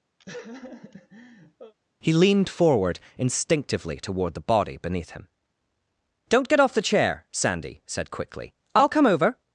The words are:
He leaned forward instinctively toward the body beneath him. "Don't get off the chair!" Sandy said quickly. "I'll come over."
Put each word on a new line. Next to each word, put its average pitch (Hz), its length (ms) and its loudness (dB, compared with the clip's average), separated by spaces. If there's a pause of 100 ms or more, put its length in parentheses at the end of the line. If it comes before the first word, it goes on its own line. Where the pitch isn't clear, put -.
(2000)
He 160 100 0
leaned 190 380 4
forward 110 480 2 (180)
instinctively 120 840 -4
toward 90 340 -4
the 80 140 -12
body 95 320 0
beneath 87 320 -6
him. - 180 -18 (1000)
"Don't 254 180 2
get 302 100 4
off 269 160 4
the 220 160 -2
chair!" 110 400 0
Sandy 80 540 -4
said - 260 -8
quickly. - 440 -12 (200)
"I'll 277 140 4
come 262 180 4
over." 185 300 2 (180)